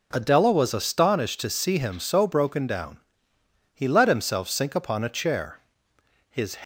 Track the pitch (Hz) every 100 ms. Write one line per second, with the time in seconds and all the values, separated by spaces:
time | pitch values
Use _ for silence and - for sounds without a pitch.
0 | _ 127 110 143 233 185 123 107 - -
1 | 170 196 110 - 113 - - 185 123 90
2 | - 180 208 151 143 151 131 95 80 -
3 | _ _ _ _ _ _ _ _ 131 175
4 | 240 117 - 98 90 - 139 180 - 107
5 | 117 - 170 120 78 - _ _ _ _
6 | _ _ _ - 104 -